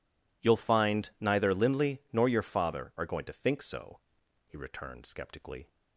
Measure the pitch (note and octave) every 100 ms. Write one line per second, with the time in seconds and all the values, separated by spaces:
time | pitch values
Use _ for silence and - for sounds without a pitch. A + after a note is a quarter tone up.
0 | _ _ _ _ A2+ A2+ - A2 G#2+ G#2
1 | - _ G#2+ G#2 G2 F#2+ A#2+ C3+ D3 C3+
2 | _ A2+ B2+ A#2 - G2+ E2+ C#2+ B1 -
3 | E2 E2 D2 - A#2+ C#3 - B1 G1+ -
4 | _ _ _ _ _ D2+ C2+ - C2+ B1
5 | - - C#2 - - C2+ C2+ _ _